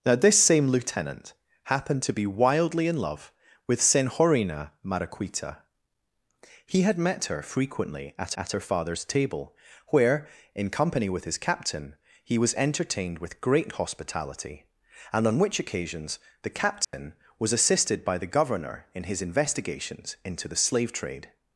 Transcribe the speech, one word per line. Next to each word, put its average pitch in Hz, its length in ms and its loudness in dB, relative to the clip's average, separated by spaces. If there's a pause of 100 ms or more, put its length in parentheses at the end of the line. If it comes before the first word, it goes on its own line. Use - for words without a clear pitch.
Now 123 120 6
this 196 240 6
same 151 280 6
lieutenant 120 640 -2 (320)
happened 139 380 0
to 120 100 0
be 104 120 0
wildly 151 640 2
in 165 100 0
love 76 340 -4 (360)
with 123 120 2
Senhorina 123 920 2 (120)
Maraquita. 90 760 -4 (1080)
He 185 160 2
had 190 160 2
met 175 280 -2
her 73 180 -6
frequently 76 760 -4
at - 180 -4
at - 160 -6
her 98 100 -2
father's 85 460 -2
table, 131 480 -2 (360)
where, 143 380 4 (280)
in 101 160 -2
company 139 380 0
with 92 160 -4
his 82 120 -4
captain, 73 600 -4 (280)
he 120 140 0
was 117 160 2
entertained 107 640 -2
with - 220 -12
great 139 320 0
hospitality, - 920 -8 (480)
and 113 140 2
on 110 120 4
which 202 200 0
occasions 82 600 -6 (220)
the - 80 -6
captain - 640 -4 (260)
was 110 140 0
assisted 113 500 2
by 92 140 0
the 90 160 -8
Governor 95 640 -2
in 90 80 -6
his 92 180 -4
investigations 92 1040 -4
into 90 240 -8
the - 80 -6
slave 120 360 0
trade. 82 380 -10 (240)